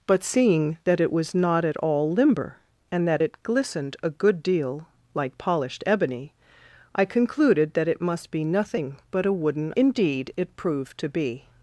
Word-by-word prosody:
But 190 -1 +4
seeing 165 -12 +3
that 180 -1 +3
it 165 - +2
was 160 -1 -1
not 170 -2 +2
at 155 - -1
all 150 -1 +1
limber, 255 - +2 0.3
and 175 -1 0
that 160 -1 +2
it 160 - -1
glistened 225 - -2
a 165 - -1
good 180 +1 +2
deal 155 -4 -2 0.3
like 140 -3 -3
polished 160 -9 -2
ebony, 150 - 0 0.6
I 195 - +4
concluded 240 - +3
that 165 0 +1
it - - -1
must 170 -1 -3
be 160 -2 -3
nothing 160 -6 -2
but 190 0 0
a 195 - +3
wooden 155 -3 -2
indeed 205 - +2
it 180 -1 -5
proved 140 -7 -4
to 155 - -4
be. 135 -5 -4
165 Hz, 175 wpm, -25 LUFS, 150-190 Hz, 0.6 s, But